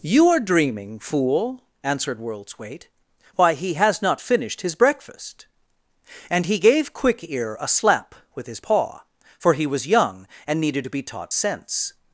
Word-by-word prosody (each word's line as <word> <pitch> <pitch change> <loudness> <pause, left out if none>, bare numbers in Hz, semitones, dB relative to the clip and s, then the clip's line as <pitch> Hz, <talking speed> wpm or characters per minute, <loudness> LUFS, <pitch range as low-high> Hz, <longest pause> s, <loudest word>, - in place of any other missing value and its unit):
"You 285 - +6
are 335 -2 +4
dreaming, 135 - 0
fool," 150 - -1 0.2
answered 140 -4 -3
World's 110 -3 -10
weight; - - -14 0.5
"why 175 -3 +5
he 175 +3 -5
has 210 +3 +2
not 190 -2 +1
finished 245 -2 -1
his 180 -4 -4
breakfast." 280 - 0 0.8
And 175 -1 0
he 210 +2 +1
gave 270 - +5
Quick 240 -6 0
ear 120 -6 -5
a - - -6
slap - - +3 0.2
with - - -11
his - - -10
paw, - - -1 0.4
for 170 - +4
he 155 -1 -2
was 140 -1 -4
young 130 - +2 0.2
and 155 +2 -1
needed 145 -3 -2
to 130 - -9
be 140 -1 -5
taught - - -9
sense. - - -2
165 Hz, 170 wpm, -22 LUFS, 135-225 Hz, 0.8 s, You